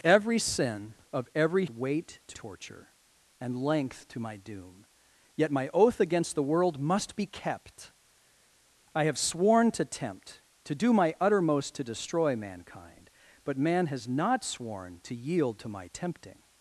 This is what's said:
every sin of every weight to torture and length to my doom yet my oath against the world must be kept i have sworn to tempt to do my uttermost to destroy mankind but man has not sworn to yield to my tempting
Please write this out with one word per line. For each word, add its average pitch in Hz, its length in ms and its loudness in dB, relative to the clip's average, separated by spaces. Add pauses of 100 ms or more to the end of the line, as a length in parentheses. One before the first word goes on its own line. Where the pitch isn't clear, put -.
every 208 360 6
sin 110 560 -2 (180)
of 131 220 -4
every 165 340 2
weight 131 580 -6
to - 100 -18
torture - 580 -16 (500)
and 123 240 -4
length 143 460 0
to - 100 -10
my 110 180 -8
doom 98 500 -16 (480)
yet 151 160 2
my 139 240 0
oath 226 260 6
against 170 340 2
the 143 120 0
world 165 320 2
must 165 360 0
be 208 120 -4
kept - 640 -10 (1040)
i 156 80 2
have 151 160 0
sworn 226 540 4
to 160 120 -2
tempt - 560 -10 (220)
to - 100 -6
do 196 180 2
my 180 300 4
uttermost 170 540 2
to 143 80 -8
destroy 135 520 -2
mankind 92 760 -14 (340)
but 135 140 -2
man 170 280 2
has 127 220 -6
not 185 340 0
sworn 92 600 -10
to - 100 -12
yield 127 460 -2
to 120 100 -12
my 95 200 -10
tempting - 520 -10 (200)